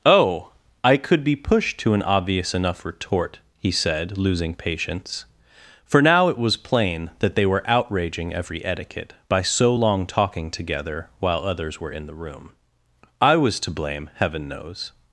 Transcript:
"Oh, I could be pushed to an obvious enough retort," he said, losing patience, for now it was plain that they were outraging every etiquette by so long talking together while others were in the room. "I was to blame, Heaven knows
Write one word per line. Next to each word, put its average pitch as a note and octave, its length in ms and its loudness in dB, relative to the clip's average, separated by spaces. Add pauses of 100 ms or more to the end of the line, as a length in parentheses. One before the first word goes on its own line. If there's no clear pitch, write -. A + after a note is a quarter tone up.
"Oh, A#2+ 440 4 (340)
I C3 140 6
could D3+ 260 2
be D3 120 2
pushed - 460 0
to A2 120 2
an G#2 80 2
obvious F#2+ 540 0
enough F2+ 300 -2
retort," - 520 -4 (220)
he G2+ 100 -2
said, F2 480 -4
losing F2 380 0
patience, - 720 -8 (600)
for C#3+ 160 4
now F3 260 6
it A#2+ 120 -2
was A#2 180 0
plain F2 640 -2
that G2+ 160 0
they G#2 100 4
were F#2+ 220 2
outraging F2 680 -2
every E2 320 -8
etiquette - 480 -8 (140)
by F#2+ 140 2
so B2 320 2
long G#2+ 340 2
talking F2+ 460 -2
together D#2+ 560 -8 (100)
while F2 220 0
others E2 400 -6
were D#2 100 -8
in D2+ 160 -10
the D#2 80 -16
room. D#2 380 -14 (680)
"I D3 140 6
was C#3 240 2
to - 120 -6
blame, D2+ 440 -6
Heaven D#2 320 -2
knows - 460 -12 (200)